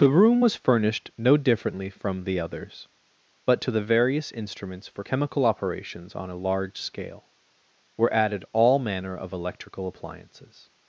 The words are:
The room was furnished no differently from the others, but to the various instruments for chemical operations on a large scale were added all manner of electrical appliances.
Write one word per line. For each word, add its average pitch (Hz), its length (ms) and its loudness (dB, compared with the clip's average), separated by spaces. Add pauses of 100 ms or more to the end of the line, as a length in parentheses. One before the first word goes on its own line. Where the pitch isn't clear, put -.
The 139 80 6
room 220 320 6
was 240 160 4
furnished 110 600 2
no 127 200 4
differently 104 540 0
from 95 340 -4
the 92 160 -2
others, 82 480 -8 (600)
but 123 140 4
to 117 100 -2
the 110 100 0
various 123 500 2
instruments 98 560 -10
for - 160 -10
chemical 135 440 -2
operations 90 720 -4
on 92 120 -8
a 90 60 -10
large 95 460 -2
scale 92 500 -12 (640)
were 113 160 2
added 104 380 0
all 120 280 4
manner 95 380 -4
of 92 140 -8
electrical 90 560 -6
appliances. 90 800 -14 (200)